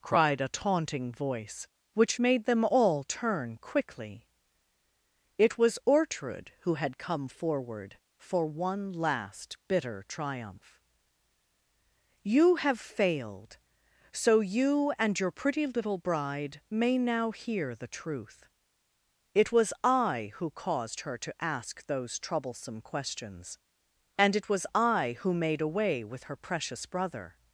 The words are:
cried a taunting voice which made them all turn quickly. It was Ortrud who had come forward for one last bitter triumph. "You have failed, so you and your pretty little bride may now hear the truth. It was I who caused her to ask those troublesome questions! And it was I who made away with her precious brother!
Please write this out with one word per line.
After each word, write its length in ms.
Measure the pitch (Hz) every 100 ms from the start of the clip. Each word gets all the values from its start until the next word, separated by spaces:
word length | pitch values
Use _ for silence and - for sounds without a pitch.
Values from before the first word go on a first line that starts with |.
cried 400 | - 170 151 139
a 80 | 135
taunting 640 | - 208 180 156 143 123
voice 560 | 117 139 123 104 - - _ _
which 280 | 208 226 -
made 260 | 247 254 214
them 180 | 226
all 400 | 226 254 214 147
turn 560 | - - 233 185 117 113
quickly. 720 | - 294 - - 107 104 _ _ _ _ _ _ _ _ _ _ _ -
It 200 | 220 -
was 220 | 233 -
Ortrud 640 | - 285 320 - 131 90 95 _
who 140 | 180
had 220 | 151 156 151
come 300 | - 160 135
forward 720 | - 165 143 120 107 98 - _ _
for 280 | - 180
one 460 | 156 151 185 196 196
last 680 | 175 160 127 98 - - - _
bitter 340 | 190 127 101 -
triumph. 720 | - 147 131 110 92 - _ _ _ _ _ _ _ _ _ _ _ _ _ _ _
"You 340 | 202 247 349 349
have 220 | 285 240
failed, 800 | - - 190 151 113 95 107 - _ _ _ _ _
so 280 | - 240 220
you 520 | 196 214 277 285 285 -
and 220 | 214 185
your 120 | 185
pretty 360 | - 277 285 294
little 320 | 240 220 190
bride 640 | 180 160 143 143 143 - _
may 280 | 214 240 254
now 340 | 240 233 226
hear 440 | 220 - 214 139
the 120 | 117 123
truth. 640 | - 165 139 101 - _ _ _ _ _ _ _ _ _
It 180 | 202 214
was 220 | 233 220 -
I 480 | 254 262 220 123 104
who 140 | - 170
caused 520 | - - 147 113 -
her 160 | - 123
to 160 | - -
ask 460 | 165 135 - -
those 340 | - 139 123 -
troublesome 640 | - 160 131 117 - 110
questions! 760 | - 147 139 - 107 90 87 - _ _ _ _ _ -
And 180 | 202
it 140 | 202 -
was 160 | 196 -
I 440 | 208 233 214 127 -
who 140 | 190
made 280 | 175 160 151
away 420 | 156 175 214 131
with 220 | 107 127
her 120 | - -
precious 480 | - 170 - 123
brother! 520 | - 180 185 135 87 _ _